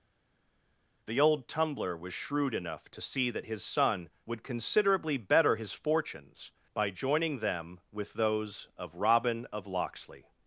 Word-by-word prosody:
The 115 +5 -2
old 150 -3 +5
tumbler 150 - -1
was 90 +2 -9
shrewd 145 -4 -1
enough 90 -2 -5
to - - -12
see 130 -2 +1
that - - -6
his 110 -3 -4
son 85 -1 +2 0.2
would 115 -1 -6
considerably 160 - +2
better 125 - +5
his 110 -3 -6
fortunes 155 - -3 0.2
by 105 -2 +1
joining 145 - 0
them 90 -5 -3
with 105 -1 -6
those 110 -2 -1
of - - -9
Robin 115 0 +3
of 105 -1 -6
Locksley. 95 -1 -5
115 Hz, 145 wpm, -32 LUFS, 100-145 Hz, 0.2 s, old